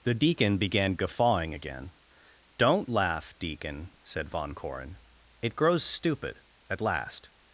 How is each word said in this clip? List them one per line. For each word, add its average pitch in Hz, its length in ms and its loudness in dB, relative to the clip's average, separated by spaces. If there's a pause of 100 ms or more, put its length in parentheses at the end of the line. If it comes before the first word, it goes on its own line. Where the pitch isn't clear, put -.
The 120 100 2
deacon 117 440 4
began 95 380 2
guffawing 92 580 2
again. 76 400 -10 (640)
"Don't 156 320 4
laugh, 92 500 0
deacon," 78 540 -8 (100)
said 76 280 -6
Von 73 240 -4
Koren. 69 440 -10 (440)
"It 117 140 -4
grows 160 280 2
stupid, - 560 -4 (300)
at 95 100 -4
last. 87 500 -4 (240)